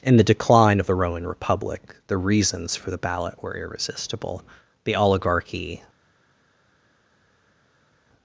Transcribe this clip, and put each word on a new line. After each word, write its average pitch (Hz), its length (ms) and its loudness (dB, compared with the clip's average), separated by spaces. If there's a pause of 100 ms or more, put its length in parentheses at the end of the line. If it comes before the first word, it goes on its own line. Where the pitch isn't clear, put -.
In 127 140 6
the 110 60 8
decline 107 560 4
of 95 80 -2
the 95 80 0
Roman 87 320 -4
republic, - 680 -6 (120)
the 101 100 -4
reasons 92 580 0
for - 140 -10
the 92 80 -6
ballot 87 440 -6
were 95 140 -10
irresistible. - 880 -10 (420)
The 110 100 -2
oligarchy 90 880 -2 (2500)